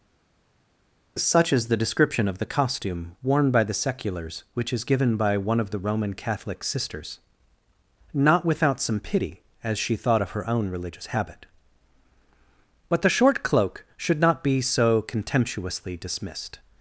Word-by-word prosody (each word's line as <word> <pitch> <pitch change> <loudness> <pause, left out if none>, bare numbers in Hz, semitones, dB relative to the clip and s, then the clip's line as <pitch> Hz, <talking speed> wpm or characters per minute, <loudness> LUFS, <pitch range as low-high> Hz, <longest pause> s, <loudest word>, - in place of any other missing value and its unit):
Such 170 -2 +4
is 120 -4 +3
the 115 -1 +1
description 140 -4 +2
of 95 - -4
the - - -3
costume 95 - -3
worn 140 +1 +3
by 115 -3 +5
the - - -4
seculars 100 - -4
which 120 -1 -3
is 120 -2 -3
given 130 -5 +2
by 105 -2 +1
one 110 +4 0
of 105 -4 -2
the 105 - -4
Roman 105 +1 -2
Catholic - - -6
Sisters, - - -5 0.9
not 155 +5 +4
without 150 -5 +2
some 110 -3 0
pity - - -3 0.2
as 110 -2 -2
she 115 - 0
thought 115 0 +2
of 100 - -4
her 105 +1 -5
own 115 -4 0
religious 90 -1 -8
habit. - - -5 1.4
But 170 - +2
the 190 - +5
short 265 +7 +5
cloak - - +1
should 170 -3 0
not 165 -1 +4
be 135 -2 +2
so 115 -3 +3
contemptuously 105 -5 -3
dismissed. - - -7
115 Hz, 155 wpm, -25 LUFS, 105-140 Hz, 1.4 s, by